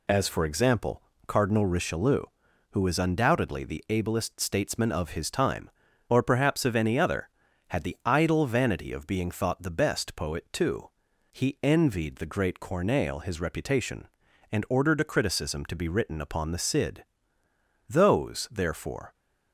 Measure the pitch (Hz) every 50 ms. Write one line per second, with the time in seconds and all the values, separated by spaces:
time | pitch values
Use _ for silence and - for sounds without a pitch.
0 | _ - 101 101 92 - - 87 80 78 76 82 120 131 123 - - 69 50 -
1 | _ _ _ _ _ - - 110 104 95 107 107 104 92 87 87 - - 87 82
2 | 98 139 135 85 - _ _ _ _ _ _ _ _ _ - 104 95 92 82 92
3 | 90 92 90 87 117 135 170 - 92 73 73 69 67 - 78 - - - 110 110
4 | 101 110 110 113 - - _ - - - - 98 104 - - - 113 117 78 82
5 | 90 - - 82 78 - - - 135 110 64 50 - - _ _ _ _ _ _
6 | _ _ 120 120 117 - 127 123 139 143 - - - 127 110 117 110 110 113 139
7 | 180 123 71 53 - _ _ _ _ _ _ _ _ _ - 87 - 87 - _
8 | _ 117 127 147 165 156 160 156 156 123 110 120 131 120 92 78 - 64 60 69
9 | 73 - 98 92 87 87 - - 101 90 - _ 90 92 82 - 143 139 - -
10 | - - - - 82 76 78 85 _ _ - - 180 131 67 53 - - _ _
11 | _ _ _ _ _ _ _ - 131 135 - _ - 139 151 170 165 143 101 90
12 | 80 73 - - 90 78 - 101 95 90 - - - - 95 90 90 101 131 143
13 | 101 71 67 76 - 101 87 78 87 82 - 80 73 - 135 127 - - - 52
14 | - - _ _ _ _ _ _ _ _ - 104 - _ 131 131 139 156 156 143
15 | 151 - - 156 113 92 - - 78 71 - 73 71 - - 80 87 82 85 107
16 | - - 78 78 73 - - 82 78 80 85 85 - - - 151 104 69 - -
17 | - _ _ _ _ _ _ _ _ _ _ _ _ _ _ _ _ - 110 156
18 | 196 202 131 82 67 57 57 - - - 120 101 92 80 76 - - 78 60 50
19 | - - _ _ _ _ _ _ _ _